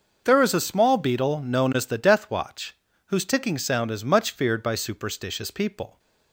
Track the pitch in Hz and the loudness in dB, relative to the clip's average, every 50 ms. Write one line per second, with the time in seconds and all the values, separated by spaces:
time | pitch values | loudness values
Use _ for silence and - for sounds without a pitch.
0 | _ _ _ _ _ - 262 277 269 190 - 170 - - - 190 220 254 262 220 | _ _ _ _ _ 4 4 6 4 4 2 0 -2 -2 2 2 4 4 4 2
1 | 156 131 123 120 131 143 151 151 139 123 123 131 131 131 131 127 - - 120 113 | 2 0 0 0 0 -2 -2 -2 -4 -2 0 2 2 2 2 0 -2 -2 -6 2
2 | - 185 214 208 - - 113 92 - - _ - - - - _ _ _ _ _ | 4 4 4 4 2 -6 -4 -4 -4 -6 _ -14 -14 -14 -14 _ _ _ _ _
3 | _ _ 196 185 - - - 269 262 226 160 131 - - 131 120 117 113 110 104 | _ _ -2 -2 0 0 -2 -2 0 -2 -4 -4 -2 -2 0 0 0 -2 -4 -6
4 | 110 131 180 220 - - - - 139 120 113 113 - 120 113 - - - 104 - | 0 2 2 2 2 -2 -4 -2 0 0 0 0 -2 -4 -4 -4 -6 -8 -8 -6
5 | - 104 - - - 92 - - - - _ - 202 208 196 - - - _ _ | -6 -8 -8 -8 -10 -10 -10 -8 -10 -10 _ -4 -4 -4 -4 -8 -12 -12 _ _
6 | _ _ _ _ _ _ | _ _ _ _ _ _